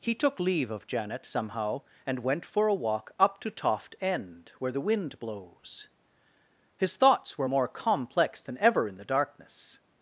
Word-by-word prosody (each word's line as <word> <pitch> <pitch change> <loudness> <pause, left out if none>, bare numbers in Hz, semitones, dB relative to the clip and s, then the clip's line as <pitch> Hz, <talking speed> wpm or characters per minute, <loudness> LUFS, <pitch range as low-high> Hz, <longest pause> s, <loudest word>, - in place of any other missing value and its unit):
He 230 0 0
took 280 +2 +1
leave 175 -10 +1
of 105 -2 -8
Janet, 115 -3 -4
somehow, 110 +3 -1 0.2
and 130 -2 -3
went 140 +6 -1
for 215 +1 +2
a 210 - +4
walk 110 - -3
up 195 0 +4
to 220 - -3
Toft 215 - -2
End, 95 - -4
where 130 0 -3
the 140 - -2
wind 200 -4 -1
blows. 100 -6 -6 0.9
His 190 -2 +7
thoughts 265 -9 +5
were 135 -2 0
more 130 -1 +2
complex 195 - 0
than 125 - -9
ever 230 - +5
in 95 -2 -11
the 100 - -15
darkness. 145 +3 -2
135 Hz, 175 wpm, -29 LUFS, -, 0.9 s, His